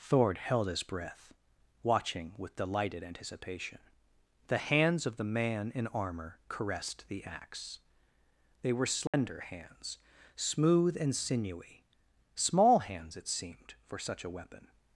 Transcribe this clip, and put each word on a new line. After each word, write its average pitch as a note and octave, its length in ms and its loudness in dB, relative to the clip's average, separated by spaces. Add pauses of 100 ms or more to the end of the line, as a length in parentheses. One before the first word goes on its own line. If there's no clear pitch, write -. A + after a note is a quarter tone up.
Thord A#2 380 4
held A2+ 280 0
his F2 160 -4
breath, - 480 -10 (520)
watching G2 520 0
with - 220 -10
delighted G2 440 -2
anticipation. F2+ 760 -10 (680)
The B2 100 2
hands D#3 480 4
of A2+ 100 -2
the A2+ 80 -4
man A2+ 500 0
in A#2 140 -2
armor F2 520 -6 (100)
caressed - 580 -6
the G2 160 -8
axe. - 560 -12 (800)
They B2+ 120 0
were B2 140 2
slender A2+ 540 0
hands, - 580 -12 (360)
smooth E3+ 640 4
and C#3+ 180 2
sinewy G2+ 600 -4 (560)
small G#3+ 460 8
hands, E2 360 -6
it - 120 -12
seemed, - 480 -8 (100)
for G2 140 -8
such - 240 -6
a F#2 60 -6
weapon. F2 400 -12 (260)